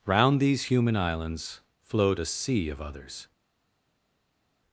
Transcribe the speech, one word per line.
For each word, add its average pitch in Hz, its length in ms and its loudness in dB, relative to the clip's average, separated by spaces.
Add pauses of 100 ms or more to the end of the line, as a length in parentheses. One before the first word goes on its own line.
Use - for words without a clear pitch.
Round 123 320 4
these 139 240 2
human 120 320 2
islands 82 680 -4 (220)
flowed 98 340 2
a 85 80 -4
sea 98 440 -4
of 73 120 -8
others. 69 460 -14 (1500)